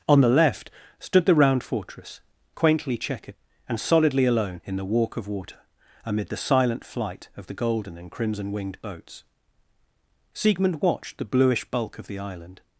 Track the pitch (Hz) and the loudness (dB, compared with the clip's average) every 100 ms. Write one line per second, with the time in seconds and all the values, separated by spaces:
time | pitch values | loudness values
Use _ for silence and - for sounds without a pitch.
0 | - 143 123 135 156 - - - - _ | 6 6 6 6 2 0 -16 -20 -20 _
1 | - 185 175 160 139 131 - 123 123 - | 2 2 4 4 4 2 -2 -6 -6 -16
2 | - - _ _ _ - 160 156 135 120 | -18 -20 _ _ _ 0 2 2 -2 -6
3 | - 123 - - _ _ - 117 - 165 | -4 -8 -10 -20 _ _ -8 -6 2 4
4 | 156 131 127 117 101 90 - 95 95 113 | 4 4 2 2 0 -6 -6 -6 -2 0
5 | 113 - 101 101 87 - _ _ _ _ | 0 -4 -6 -8 -8 -18 _ _ _ _
6 | - 104 101 107 - 131 127 113 - 123 | -4 -4 -4 -8 2 2 2 -2 -8 -6
7 | 104 92 - - 95 101 117 113 98 85 | -6 -6 -16 -18 -12 -4 -2 -2 -4 -12
8 | 87 - 113 101 101 101 98 95 110 85 | -14 -4 -4 -2 -4 -6 -6 -8 -10 -12
9 | - - _ _ _ _ _ _ _ _ | -16 -20 _ _ _ _ _ _ _ _
10 | _ _ _ - 214 180 190 151 185 - | _ _ _ 0 0 2 0 0 -2 -2
11 | - - 104 127 131 120 - 127 110 - | -8 -10 -2 2 2 2 -2 -6 -4 -10
12 | 101 98 98 90 85 95 _ | -10 -8 -8 -10 -14 -18 _